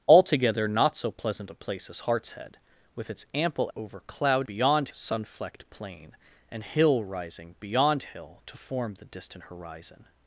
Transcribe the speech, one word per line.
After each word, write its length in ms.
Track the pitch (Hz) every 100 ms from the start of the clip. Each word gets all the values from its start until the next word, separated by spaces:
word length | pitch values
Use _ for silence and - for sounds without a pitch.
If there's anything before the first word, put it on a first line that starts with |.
| -
Altogether 600 | 165 185 139 123 110 107
not 300 | 107 147 -
so 140 | 117
pleasant 380 | - 117 - 95
a 40 |
place 360 | 98 - 95 -
as 120 | 87
Hartshead, 540 | - 120 - - 95 - _ _ _
with 140 | - 110
its 160 | 104 -
ample 360 | 143 165 143 120
over 280 | - 107 98 -
cloud 420 | - 143 131
beyond, 440 | 117 101 127 151 139
sun 340 | - - 113
flecked 440 | 107 - 95 - -
plain, 440 | - 101 85 80 - _ _ _
and 120 | 113
hill 400 | 107 151 160 127
rising 520 | 98 92 85 - 85 -
beyond 440 | 101 117 147 147
hill 380 | - 87 78 85
to 120 | - -
form 380 | - 131 113
the 100 | 98
distant 400 | 98 92 - 92
horizon. 600 | - 87 82 82 87 - - _